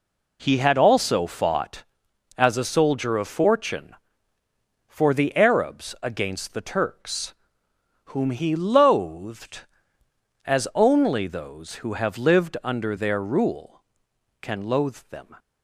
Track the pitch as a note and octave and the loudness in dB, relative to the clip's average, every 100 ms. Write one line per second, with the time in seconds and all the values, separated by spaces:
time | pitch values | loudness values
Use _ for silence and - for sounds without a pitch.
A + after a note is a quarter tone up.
0 | _ _ _ _ C#3 C3 C#3 C3+ E3+ B3+ | _ _ _ _ 0 2 2 6 6 6
1 | - G#2+ F2 - F2 D2+ - - _ _ | 2 0 0 -2 0 0 -4 -12 _ _
2 | _ _ _ - B2+ A2+ B2 E3 D#3 C3 | _ _ _ 0 0 2 -2 2 2 0
3 | A#2+ A2 G#2 - G3+ A3 - D#2 D2 - | -2 -4 -4 0 2 2 -4 -10 -12 -20
4 | _ _ _ _ _ _ _ _ _ - | _ _ _ _ _ _ _ _ _ 0
5 | D3+ C3+ C#3+ - B2+ G#3+ D2+ - - - | 2 2 0 4 4 4 -2 -10 -16 -10
6 | B2 G#2+ G2 F#2+ - A2 - F#3+ E3+ _ | -10 -4 -4 -4 -8 -10 -6 -4 -4 _
7 | - - - _ _ _ _ _ _ _ | -12 -10 -10 _ _ _ _ _ _ _
8 | _ C3+ C3+ A#2+ D#3+ D#3+ F#3 C4 C#4+ D#3 | _ -4 -4 -2 -2 -2 2 4 6 4
9 | E2+ D#2+ G2+ A#2 - - - _ _ _ | -2 -10 -14 -14 -18 -18 -20 _ _ _
10 | _ _ _ _ - C3+ A2+ - A3+ C#4+ | _ _ _ _ -2 -2 0 2 4 4
11 | C4 B2 F#2 E2+ C#2+ D2 E2 - A2+ G#2 | 2 0 -2 -6 -10 -16 -16 -10 -8 -2
12 | A2 G#2+ C3 F3+ E3+ - B2 B2 G#2+ G2+ | -4 0 4 4 2 -8 -6 -4 -4 -2
13 | G#2 G#2 G2 D3+ A#3 D2+ D#2 _ _ _ | -2 -2 0 0 0 -2 -14 _ _ _
14 | _ _ _ _ - G2+ G#2 C3 C#3+ - | _ _ _ _ -8 -6 -2 -2 -2 -6
15 | _ C#2+ C2 D#2 _ _ | _ -18 -18 -20 _ _